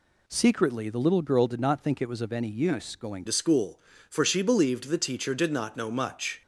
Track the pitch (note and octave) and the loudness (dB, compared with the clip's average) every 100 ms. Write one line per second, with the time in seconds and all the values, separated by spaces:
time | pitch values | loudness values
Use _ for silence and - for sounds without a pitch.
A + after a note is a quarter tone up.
0 | _ _ _ - A#3+ A3+ D3+ A#2 G#2+ A#2 | _ _ _ 2 2 4 0 0 -4 0
1 | D3 F#3 C#3 C3 B2 A#2+ C3 D3 D3+ C3 | 2 2 2 4 4 2 0 0 0 -2
2 | A#2+ A#2 A2+ A#2 A2+ G#2+ F3 B2 - - | -2 -4 -4 -4 -4 -2 -2 -2 -6 -12
3 | A2 G2 F2+ - - D3 F#2+ - _ - | -10 -8 -4 -2 2 2 2 -8 _ -20
4 | _ - C#3 F3+ G3 A#3+ C#3 B2 C3 E3 | _ -2 0 2 4 4 4 0 -4 -4
5 | - B2 - C3 E3 C#3+ A2 - A2 B2 | -2 -4 -4 -2 0 -2 -4 -6 -4 -2
6 | B2 - - - | -4 -6 -10 -8